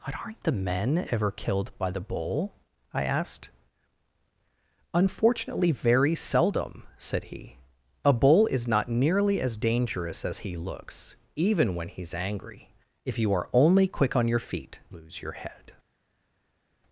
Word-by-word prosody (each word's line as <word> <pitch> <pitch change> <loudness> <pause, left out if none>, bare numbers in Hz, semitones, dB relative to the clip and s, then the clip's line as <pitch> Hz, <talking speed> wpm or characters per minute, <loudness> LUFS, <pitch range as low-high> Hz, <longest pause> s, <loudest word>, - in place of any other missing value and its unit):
"But 135 - -6
aren't 220 0 -12
the 165 - 0
men 100 - -1
ever 105 -3 0
killed 100 0 -3
by 95 -1 -2
the 95 0 -5
bull?" 95 - -4 0.4
I - - -2
asked. - - -3 1.4
"Unfortunately 190 -1 +2
very 130 +3 +3
seldom," - - +3
said - - +1
he. - - -15 0.4
"A 140 - +6
bull 145 - +6
is 120 -2 -1
not 110 0 +1
nearly 185 +12 +2
as 130 -3 0
dangerous 115 -6 -1
as - - 0
he 90 - -7
looks, 85 +3 -5 0.2
even 160 - +2
when 85 -1 -5
he's 85 -1 -2
angry, 95 +3 -7 0.3
if - - -4
you 110 -2 +1
are 90 -3 -1
only 180 +9 +6
quick 140 -6 -1
on 120 -1 +2
your 120 0 +1
feet - - -9
lose 80 -2 -8
your - - -8
head. - - -13
120 Hz, 145 wpm, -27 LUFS, 95-160 Hz, 1.4 s, A